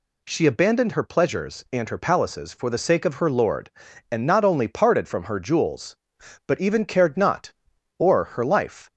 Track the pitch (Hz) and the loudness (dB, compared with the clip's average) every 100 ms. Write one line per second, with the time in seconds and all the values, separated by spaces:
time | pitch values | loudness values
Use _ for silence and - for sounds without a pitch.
0 | _ _ - - 156 117 190 233 233 151 | _ _ -12 0 2 4 2 2 0 -2
1 | 123 - 175 104 71 - - 123 110 98 | -2 0 0 0 -8 -12 -8 -6 -6 -6
2 | - 175 101 - 76 - 123 117 - 170 | 0 0 0 -6 -14 -8 -6 -4 0 0
3 | 170 135 165 123 107 71 - _ - - | 0 -2 -2 2 0 0 -8 _ -20 -20
4 | _ 113 131 202 202 160 110 - 233 160 | _ -4 0 2 2 2 -2 2 2 2
5 | - 101 90 101 90 160 92 67 - - | -2 -8 -6 -8 0 0 0 -4 -16 -20
6 | _ _ - - - 139 190 220 208 185 | _ _ -20 -20 -4 -2 0 0 0 2
7 | 175 160 196 - - _ _ _ _ _ | 2 2 0 0 -10 _ _ _ _ _
8 | 170 123 85 - 120 196 104 - - | 2 2 0 -4 0 0 -2 -12 -20